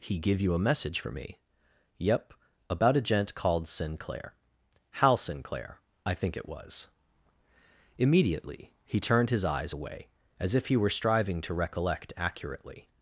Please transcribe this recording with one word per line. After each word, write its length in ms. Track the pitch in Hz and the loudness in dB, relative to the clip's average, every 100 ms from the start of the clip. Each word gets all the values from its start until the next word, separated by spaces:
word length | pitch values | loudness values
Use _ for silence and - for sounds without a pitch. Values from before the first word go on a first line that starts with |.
"He 140 | - 92 | -2 0
give 240 | 92 98 | 2 2
you 140 | 95 | 2
a 40 | 85 | 2
message 400 | 107 151 - 80 | 2 0 -2 -6
for 140 | - | -8
me?" 280 | 58 - - _ _ _ _ _ _ | -8 -10 -16 _ _ _ _ _ _
"Yep, 360 | 90 113 _ - _ _ _ | 0 0 _ -20 _ _ _
about 260 | 92 117 | 2 4
a 60 | 139 | 4
gent 340 | 113 107 101 | 2 0 0
called 320 | - 95 85 80 | -2 0 0 -2
Sinclair 680 | - 78 78 - 60 - _ _ _ _ _ _ | -4 -4 -6 -8 -10 -10 _ _ _ _ _ _
Hal 260 | - 139 120 | 4 4 4
Sinclair, 640 | - 73 - 62 - - _ _ | 0 -8 -8 -10 -10 -18 _ _
I 100 | 98 | -4
think 220 | - 90 - | -2 -2 -4
it 100 | - | -10
was." 400 | 78 - - - _ _ _ _ _ _ _ _ _ _ - | -12 -10 -12 -12 _ _ _ _ _ _ _ _ _ _ 0
Immediately 760 | 131 175 127 71 - - - _ | 4 6 4 0 -6 -14 -18 _
he 160 | _ 107 | _ -2
turned 280 | - 117 120 | 4 2 4
his 140 | 117 | 2
eyes 300 | 90 71 82 | 0 -2 -4
away, 360 | 73 73 - - _ _ _ | -6 -8 -12 -16 _ _ _
as 140 | 92 | 0
if 140 | 123 - | 0 2
he 100 | 127 | 2
were 140 | 101 | 4
striving 500 | - 113 110 95 85 | 2 2 2 2 -2
to 120 | - | -2
recollect 600 | 85 85 - 87 78 - | -2 -2 0 -2 -2 -8
accurately. 760 | - 87 - 71 65 - - - _ | -4 -4 -4 -10 -10 -12 -18 -20 _